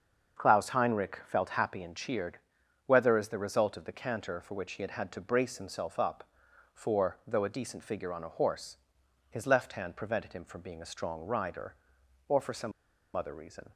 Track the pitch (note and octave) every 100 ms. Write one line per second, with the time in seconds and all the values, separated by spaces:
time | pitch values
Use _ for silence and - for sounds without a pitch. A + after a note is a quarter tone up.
0 | _ _ _ - C3+ G#2 - C3 A#2+ G#2+
1 | F#2+ - - G#2+ F#2 - A2 G2 F2 E2+
2 | - A#2 F2 - _ _ _ _ - B2+
3 | A#2+ A2+ - G#2 G2+ A#2+ G#2+ - E2 -
4 | C3 A2 - F2 - G2 F2+ - G2 -
5 | G2 - F2+ B2 B2+ - F#2+ - E2+ -
6 | G2 - - _ _ - _ - - G#2
7 | F#2 - - A2+ G2+ C3 A#2+ F#2 - G#2
8 | F#2 E2+ E2 - B2+ D#2 - - _ _
9 | _ _ _ A#2+ C3 B2+ - - F2+ -
10 | G#2 A2 F2+ F#2 F2 F#2 F#2 E2 E2+ -
11 | F2 D#2+ E2+ A#2 F#2 D#2+ - - _ _
12 | _ _ _ C#3+ - A#2+ A2+ - _ _
13 | _ F#2 D#2 D#2 E2 - -